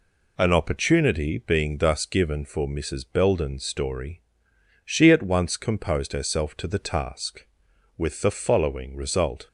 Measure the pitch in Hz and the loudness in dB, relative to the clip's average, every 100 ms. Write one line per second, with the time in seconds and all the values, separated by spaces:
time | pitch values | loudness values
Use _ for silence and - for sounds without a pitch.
0 | _ _ _ - 90 87 - - - 165 | _ _ _ 0 4 4 2 -4 2 4
1 | 143 78 76 117 - 80 76 71 80 76 | 4 2 -2 -4 0 2 2 2 0 0
2 | - 95 82 73 71 78 71 71 - 69 | -2 0 0 -2 -6 -4 -4 -4 -6 -10
3 | - 87 95 92 71 67 - - 67 64 | -4 2 2 2 -2 -6 -8 -4 -4 -6
4 | 69 85 _ _ _ _ _ _ - - | -10 -12 _ _ _ _ _ _ -8 4
5 | 165 165 95 90 85 - - 107 - 73 | 6 6 4 0 0 -4 -4 -4 -2 -2
6 | 69 71 67 80 76 - 85 82 - 85 | -2 -6 -4 -2 -4 -6 -6 -6 -4 -4
7 | 62 - - - _ _ _ _ _ - | -4 -8 -12 -12 _ _ _ _ _ -4
8 | - - 107 - - 117 76 67 65 67 | -4 0 -2 -2 0 2 2 -4 -10 -8
9 | 69 92 78 62 - | -2 0 0 -2 -14